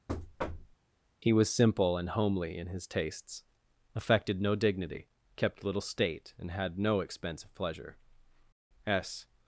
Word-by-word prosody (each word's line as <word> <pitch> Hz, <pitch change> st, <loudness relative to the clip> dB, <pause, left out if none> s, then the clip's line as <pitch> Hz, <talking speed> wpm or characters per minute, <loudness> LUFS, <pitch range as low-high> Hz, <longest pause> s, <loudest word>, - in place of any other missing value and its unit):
He 115 Hz, -, +6 dB
was 110 Hz, -1 st, +6 dB
simple 105 Hz, -7 st, +5 dB
and 90 Hz, 0 st, -3 dB
homely 90 Hz, -3 st, 0 dB
in 85 Hz, +1 st, -7 dB
his 90 Hz, -1 st, -7 dB
tastes, -, -, -5 dB, 0.5 s
affected 100 Hz, -2 st, +3 dB
no 105 Hz, 0 st, +3 dB
dignity, 95 Hz, -7 st, 0 dB, 0.3 s
kept -, -, -1 dB
little 100 Hz, 0 st, -1 dB
state, 100 Hz, -, -2 dB
and 90 Hz, -, -9 dB
had 95 Hz, -2 st, -3 dB
no 105 Hz, 0 st, +3 dB
expensive 90 Hz, -, -7 dB
pleasure -, -, -6 dB, 0.9 s
s. -, -, -1 dB
95 Hz, 125 wpm, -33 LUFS, 90-105 Hz, 0.9 s, He